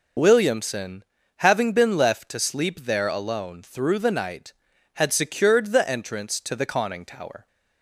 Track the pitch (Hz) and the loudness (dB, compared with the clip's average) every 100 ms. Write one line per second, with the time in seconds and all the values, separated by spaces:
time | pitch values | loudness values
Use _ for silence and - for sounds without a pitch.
0 | _ - 170 240 170 110 - 104 95 95 | _ 2 6 6 6 0 -4 -8 -10 -14
1 | _ _ _ _ 185 202 233 214 233 180 | _ _ _ _ 4 4 2 2 2 4
2 | 120 107 - 120 - 143 175 175 123 104 | 2 2 -6 -6 -6 -2 -4 -4 -4 -2
3 | 101 90 101 113 92 87 - 127 139 208 | 0 -4 -6 -6 -8 -14 -16 -4 -2 0
4 | 233 160 92 87 - _ _ _ _ - | 0 -2 -4 -10 -16 _ _ _ _ -2
5 | 151 - 156 - 202 233 208 247 - 123 | 0 0 -4 0 2 2 2 0 0 -6
6 | - 110 104 - - 117 135 131 104 90 | -6 -10 -8 -8 -8 -6 -4 -4 -6 -8
7 | 87 - 90 - _ _ _ _ | -14 -16 -16 -16 _ _ _ _